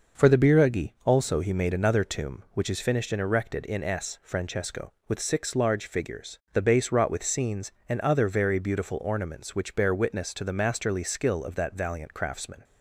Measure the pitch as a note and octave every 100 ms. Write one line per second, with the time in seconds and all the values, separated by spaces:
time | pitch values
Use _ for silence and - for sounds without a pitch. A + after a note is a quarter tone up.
0 | _ - C#3 C3+ C#3 D#3 C#3 A#2 D2 _
1 | - C3 - D#2+ F#2 F#2 F2+ F#2 G#2+ A2+
2 | F#2+ - D2 C2 - - G2+ F#2+ - B2
3 | - G#2+ G2 A2+ - D2 - G2+ D#2+ F2+
4 | - - - F#2+ F2+ - - - - _
5 | _ A2+ - D#3 - B2+ A#2 G#2+ - F2+
6 | E2 - - - _ G#2 G2+ B2 - B2
7 | A2 - - - A#2+ G2+ F#2 _ - A#2+
8 | C#3 C#3+ G#2 G#2 G2 F#2+ G2 G2 F#2 E2+
9 | G2 G#2+ F2 D#2 - G2 - - G2 F#2
10 | A2+ G2 E2+ - F#2+ F#2+ A2 A#2 A2 F#2+
11 | F2 - C3+ F2 D2+ F2+ E2+ F#2 F2 E2+
12 | D#2 - D2+ C2+ - - _ _